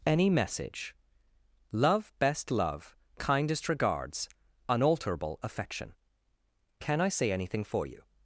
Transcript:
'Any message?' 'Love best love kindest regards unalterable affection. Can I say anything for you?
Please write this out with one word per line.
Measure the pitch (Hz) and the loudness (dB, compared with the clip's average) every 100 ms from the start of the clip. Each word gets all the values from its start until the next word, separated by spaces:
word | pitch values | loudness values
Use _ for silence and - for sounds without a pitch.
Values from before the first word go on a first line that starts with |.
'Any | - 156 190 | 2 4 4
message?' | 165 98 - 67 - - - _ _ _ _ _ _ _ | 4 2 -4 -8 -8 -14 -16 _ _ _ _ _ _ _
'Love | 107 143 208 - _ | 2 4 4 -2 _
best | 135 147 - | 0 0 -2
love | 117 85 73 - _ _ - | 0 0 -2 -12 _ _ -8
kindest | - 139 151 156 - | 0 0 0 -2 -2
regards | 151 113 76 65 - - - _ _ - | 0 0 0 -4 -8 -10 -12 _ _ -2
unalterable | 120 143 165 - 82 78 76 | 2 4 2 -2 -4 -4 -6
affection. | 110 - 90 - - - _ _ _ _ _ _ _ _ | -8 -8 -8 -8 -10 -14 _ _ _ _ _ _ _ _
Can | - 151 | -2 2
I | 190 | 2
say | - 120 | 2 0
anything | 95 92 107 | 0 -2 -4
for | 104 104 | -2 -2
you? | 71 62 _ _ | -4 -8 _ _